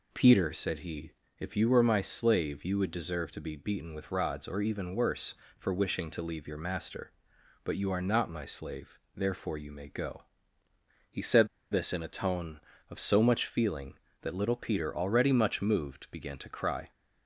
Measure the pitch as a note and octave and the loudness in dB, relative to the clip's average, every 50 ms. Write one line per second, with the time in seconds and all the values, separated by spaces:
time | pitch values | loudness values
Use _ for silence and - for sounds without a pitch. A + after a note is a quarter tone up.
0 | _ _ _ - - B2 B2 G2+ F2 D2+ D#2 - - F2+ E2 D2+ E2+ E2+ D#2 D2 | _ _ _ 6 8 8 8 8 6 0 -2 -2 -2 -2 -4 -4 -6 -8 -8 -8
1 | D2+ D#2+ _ _ _ _ _ _ F#2+ F#2+ - G#2 A2 A#2 B2+ B2 A#2+ A#2+ A2 G2+ | -8 -12 _ _ _ _ _ _ -10 -4 2 2 4 6 6 6 6 6 4 4
2 | F#2+ - - - - A#2 A2 F#2 D#2+ D2 C#2+ C#2+ - F2+ G2+ G2 G2 F#2 E2+ F2+ | 2 0 0 2 4 4 4 4 2 -2 -6 -6 -2 -2 0 0 0 -2 -2 -6
3 | D#2+ E2 F2+ F2 E2+ D#2 - - D2+ D#2+ D#2 D2+ - G#2 G#2 - D#2 E2 D#2 D2+ | -4 -2 -2 -2 -4 -4 -6 -8 -6 -6 -8 -6 -4 -4 -4 -4 -4 -8 -10 -10
4 | - - F#2 F#2 F2 D2+ C#2+ D2 - - E2+ G2+ G2+ A2 G#2+ G2+ F#2 F2+ F#2 A2+ | -8 -4 -2 0 0 0 -2 -4 -6 -4 -2 0 0 0 -2 -2 -4 -4 -2 0
5 | B2 G2 - - - - - _ - - _ _ - G#2 F#2 F#2 G2 F2 - - | 0 0 0 -2 -4 -4 -6 _ -20 -20 _ _ -2 -2 2 2 2 0 0 -4
6 | E2+ D#2 - - E2 E2 E2 D#2 D2+ D2+ D2+ D2+ D#2+ F2+ F#2 F#2 - - - - | -4 -4 -4 -4 -4 -4 -4 -6 -6 -8 -8 -6 -4 -4 -4 -4 -4 -6 -8 -8
7 | - - _ _ _ _ _ _ _ _ _ _ _ - E2 F#2 G2 F#2+ F#2 F2+ | -12 -12 _ _ _ _ _ _ _ _ _ _ _ -4 -2 0 0 0 0 0
8 | F#2 F#2+ G#2+ A#2 A2 - E2 D#2 C#2+ - - - - D2 C#2 C#2 C#2 - - _ | 0 2 2 2 0 0 -4 -8 -6 -6 -6 -6 -6 -6 -8 -8 -10 -14 -20 _
9 | _ _ _ F#2 G2 G2 F#2 - - F2+ D#2 D2+ D2+ D2 D2 C#2+ C#2+ D#2+ _ - | _ _ _ -2 -2 -2 -2 -2 -6 -6 -6 -6 -8 -10 -10 -12 -14 -10 _ -6
10 | E2 C#2+ - - - _ _ _ _ _ _ _ _ _ _ _ _ _ _ _ | -6 -6 -6 -10 -18 _ _ _ _ _ _ _ _ _ _ _ _ _ _ _
11 | _ _ _ - - - - A#2 A2 G#2+ _ _ _ _ G#2 F#2 E2 - - E2+ | _ _ _ -2 0 6 6 6 6 6 _ _ _ _ -2 0 2 0 -2 -2
12 | E2 D#2 - - - F#2+ F#2 F2+ E2+ D#2+ D#2 D2+ _ - - - _ _ - - | -4 -6 -6 -2 -2 -2 0 -2 -4 -6 -10 -14 _ -20 -20 -20 _ _ -4 -2
13 | - - G#2 G#2 A2+ A#2+ A#2+ - - - - A#2+ A#2 G2+ E2 C#2+ C2+ C2+ - _ | 2 4 6 6 6 6 4 2 -2 -2 0 0 0 2 0 -4 -8 -10 -14 _
14 | _ _ _ _ - D#2+ E2 F#2 G#2 A2 A#2+ - - - A2 F2 D#2+ D2+ - D2 | _ _ _ _ -8 -6 -2 -2 0 0 -2 -2 -2 -2 -2 0 0 -2 -2 -2
15 | F2+ G2 G#2+ A#2+ B2+ C#3 C3+ A#2+ A2 G2+ - - G2 G#2+ A2 F2 D2 C#2 - - | -2 2 2 2 4 4 4 4 2 2 0 -2 0 2 2 0 0 -4 -8 -14
16 | - _ - D2+ C2+ D2 C#2+ C#2 - - - - - F2 C#2+ C2 C#2 - _ _ | -16 _ -12 -10 -8 -8 -8 -8 -10 -12 -8 -4 -4 -4 -4 -4 -8 -10 _ _
17 | _ _ _ _ _ | _ _ _ _ _